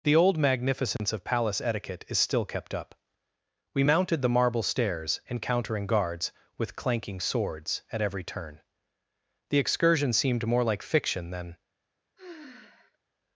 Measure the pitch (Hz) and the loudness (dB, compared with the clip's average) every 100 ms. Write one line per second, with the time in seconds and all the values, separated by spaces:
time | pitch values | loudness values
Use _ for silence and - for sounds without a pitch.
0 | 151 156 185 160 143 127 127 135 123 - | 4 6 6 4 2 2 0 0 -2 -2
1 | 110 104 - 123 110 101 120 107 - 90 | -2 -4 -2 0 0 0 -2 -2 -4 -10
2 | - - - 123 104 92 - 92 - - | -4 -2 0 0 0 -6 -4 -6 -6 -18
3 | _ _ _ _ _ _ _ 139 139 160 | _ _ _ _ _ _ _ 0 2 2
4 | 185 156 123 123 123 117 107 - 110 85 | 2 0 2 4 2 2 -2 0 0 -2
5 | 80 - - 120 - 123 117 110 98 110 | -4 -6 -4 -6 0 -2 0 -4 2 2
6 | 87 87 - _ _ - 113 - 131 117 | 2 -4 -6 _ _ -6 -6 -2 -2 -2
7 | - 95 - 120 98 78 78 - _ 113 | -2 -6 -2 0 -2 -4 -6 -8 _ -2
8 | 104 95 90 101 80 76 _ _ _ _ | -2 -2 -6 -8 -8 -14 _ _ _ _
9 | _ _ _ _ _ 143 127 - 170 160 | _ _ _ _ _ 0 0 2 4 4
10 | 139 113 135 123 110 120 117 104 - 151 | 2 2 2 0 2 2 2 0 0 0
11 | - 92 85 90 87 87 _ _ _ _ | 0 -6 -6 -6 -8 -12 _ _ _ _
12 | _ _ 370 320 269 226 208 _ _ _ | _ _ -18 -16 -16 -20 -20 _ _ _
13 | _ _ _ | _ _ _